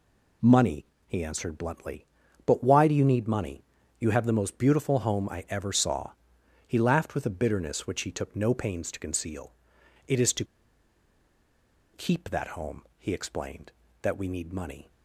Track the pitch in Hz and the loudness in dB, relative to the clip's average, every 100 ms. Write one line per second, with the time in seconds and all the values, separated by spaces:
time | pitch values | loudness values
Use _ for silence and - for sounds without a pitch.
0 | _ _ _ _ 117 123 113 73 - _ | _ _ _ _ 6 8 6 -2 -12 _
1 | _ 92 80 78 87 76 82 82 73 71 | _ -6 -6 -6 -8 -6 -8 -8 -12 -14
2 | _ _ _ _ - 120 120 143 156 147 | _ _ _ _ 2 4 6 6 6 4
3 | 135 123 107 107 78 69 _ _ _ _ | 4 4 2 -2 -2 -10 _ _ _ _
4 | 113 110 113 110 98 _ 131 147 - 135 | 2 2 2 0 -2 _ 2 2 2 0
5 | 110 101 98 85 - 101 98 - 85 69 | 0 -2 -4 -8 -6 -6 -4 -2 -2 -4
6 | - - _ _ _ _ _ 117 117 147 | -8 -16 _ _ _ _ _ 2 4 4
7 | - 147 120 92 120 104 78 - - 92 | 0 -6 -6 -2 0 0 -4 -8 -8 -8
8 | 98 - - 101 110 127 110 87 82 - | -8 -8 -8 -2 -2 0 -4 -6 -10 -10
9 | 78 78 - 73 65 _ _ _ _ _ | -6 -6 -6 -12 -14 _ _ _ _ _
10 | - 131 120 - - _ _ _ _ _ | -2 2 2 0 -8 _ _ _ _ _
11 | _ _ _ _ _ _ _ _ _ - | _ _ _ _ _ _ _ _ _ -10
12 | - 175 - 80 - - 76 69 _ _ | -4 -4 -2 -6 -6 -10 -10 -12 _ _
13 | - 87 - 85 67 69 - _ _ _ | -6 -6 -6 -8 -10 -14 -20 _ _ _
14 | 101 90 95 90 82 95 82 69 - _ | -6 -4 -6 -6 -8 -8 -8 -12 -20 _